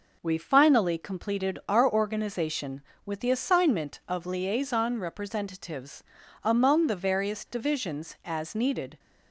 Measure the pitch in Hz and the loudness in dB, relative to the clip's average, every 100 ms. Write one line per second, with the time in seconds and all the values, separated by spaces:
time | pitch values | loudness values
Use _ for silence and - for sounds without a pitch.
0 | _ _ 165 160 - 269 311 262 180 165 | _ _ -4 -4 4 6 8 6 4 -2
1 | - 185 - 202 190 185 - 208 262 214 | -4 -8 -4 -2 -2 -4 0 4 4 2
2 | 208 214 214 185 156 - 135 135 - _ | 0 -2 -4 -2 -4 -4 -6 -8 -14 _
3 | - 202 240 254 - 359 349 196 147 - | -8 -4 0 -2 2 4 4 2 -2 -10
4 | - 180 180 185 190 233 277 226 233 240 | -6 -6 -4 -4 -2 -2 -2 -2 -2 -4
5 | 180 - 202 214 202 190 - 151 131 - | -6 -6 -6 -4 -6 -10 -8 -8 -8 -18
6 | _ - - - 214 233 262 311 311 185 | _ -20 -20 -6 0 4 4 4 2 0
7 | 190 190 202 208 - 240 254 285 185 147 | 0 0 0 -6 -6 -4 -2 -2 -2 -6
8 | 160 - - 160 160 214 254 214 135 147 | -8 -12 -6 -4 -4 -2 -2 -2 -6 -12
9 | _ _ _ | _ _ _